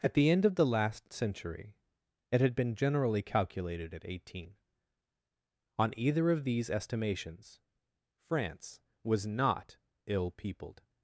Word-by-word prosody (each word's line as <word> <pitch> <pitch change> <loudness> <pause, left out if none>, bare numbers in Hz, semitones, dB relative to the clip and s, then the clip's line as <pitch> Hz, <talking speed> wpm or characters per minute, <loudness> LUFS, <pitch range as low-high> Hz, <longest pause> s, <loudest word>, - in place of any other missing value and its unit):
At - - +2
the 150 +1 +7
end 185 +4 +5
of 210 -3 +5
the 165 - +6
last 110 -3 0
century 100 -3 -6 0.5
it 125 +1 +5
had 130 -2 +4
been 120 -3 0
generally 130 -4 +2
calculated 90 -5 -2
at 80 - -12
eighteen. 90 +1 -11 1.2
On 110 0 +3
either 150 +7 +3
of 160 -4 +2
these 120 -3 -1
estimations, 100 -5 -4 0.6
France - - -4 0.2
was 110 -2 +1
not 130 +6 0 0.3
ill 95 -3 -1
peopled. 95 +2 -10
110 Hz, 130 wpm, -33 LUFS, 95-130 Hz, 1.2 s, the